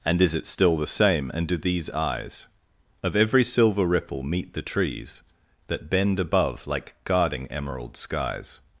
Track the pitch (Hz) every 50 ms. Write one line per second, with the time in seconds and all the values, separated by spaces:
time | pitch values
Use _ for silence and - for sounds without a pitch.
0 | _ 80 85 87 92 82 78 80 - - - - 98 87 82 76 76 - - -
1 | 107 101 90 76 69 64 - 85 85 80 90 80 - 90 90 87 76 - - 76
2 | 80 73 62 57 53 53 - - - _ _ _ _ _ _ _ _ _ _ _
3 | - 92 82 104 110 107 123 131 120 - - 120 117 110 98 101 95 85 87 85
4 | - - 71 67 65 71 85 90 - - - - 76 - - 101 95 73 60 55
5 | 53 62 - - _ _ _ _ _ _ _ _ _ - 85 - - 80 92 92
6 | 98 101 95 90 90 82 98 95 82 67 60 57 - 73 73 69 - - _ _
7 | _ - 92 92 87 80 71 64 67 - - 73 71 69 65 64 62 58 - -
8 | - - 80 73 67 58 50 50 52 - - - _ _ _ _